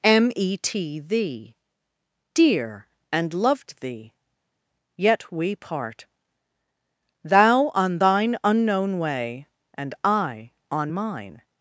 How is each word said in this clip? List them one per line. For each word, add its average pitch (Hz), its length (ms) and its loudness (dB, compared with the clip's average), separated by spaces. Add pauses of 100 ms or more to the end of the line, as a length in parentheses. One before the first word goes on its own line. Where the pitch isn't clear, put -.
M 226 320 4
E 196 220 -2
T 156 420 -6
thee, 147 560 -6 (760)
dear, 131 540 2 (240)
and 165 240 -2
loved 240 460 -2
thee, 113 320 -10 (800)
yet 208 380 0
we 175 240 -4
part. 123 480 -10 (1200)
Thou 220 500 4
on 185 260 0
thine 202 460 2
unknown 202 540 0
way 135 480 -4 (300)
and 139 180 -8 (100)
I 139 460 -2 (220)
on 151 200 -4
mine. 160 520 -8 (180)